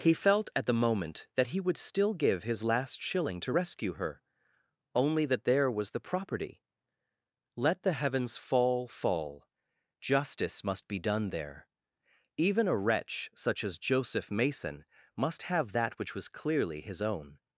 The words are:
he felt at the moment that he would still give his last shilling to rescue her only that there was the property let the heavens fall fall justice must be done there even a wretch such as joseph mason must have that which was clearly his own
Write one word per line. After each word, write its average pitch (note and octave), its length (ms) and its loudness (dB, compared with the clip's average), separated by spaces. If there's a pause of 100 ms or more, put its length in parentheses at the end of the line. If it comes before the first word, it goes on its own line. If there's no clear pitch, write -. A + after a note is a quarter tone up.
he E3 140 6
felt G#3 400 4
at B2 100 -2
the A#2 160 2
moment G#2 540 0
that B2 140 2
he D#3+ 100 -2
would F3 180 0
still G3+ 380 0
give A2 260 2
his G#2+ 220 -2
last A#2+ 400 0
shilling A#2 380 -2
to B2+ 120 -4
rescue B2+ 440 -2
her E2 260 -6 (760)
only D#3 300 2
that B2+ 180 0
there C3+ 260 4
was G#2 220 -2
the A#2+ 80 -4
property A#2 640 -6 (960)
let D3 260 0
the F#3+ 80 2
heavens C3 460 -2
fall B2 500 2
fall D#2+ 580 -2 (540)
justice - 640 -2
must G2 240 -2
be G2+ 120 -4
done G#2 320 -2
there D2 360 -8 (680)
even G3 280 2
a D3+ 120 2
wretch - 580 0
such - 260 -2
as G2 240 -6
joseph B2+ 460 0
mason G#2 540 -2 (320)
must D#3 340 -4
have C#3 220 0
that A#2 260 0
which - 160 -6
was G2 140 -6
clearly A#2 500 0
his F#2 220 -8
own D#2+ 380 -4 (180)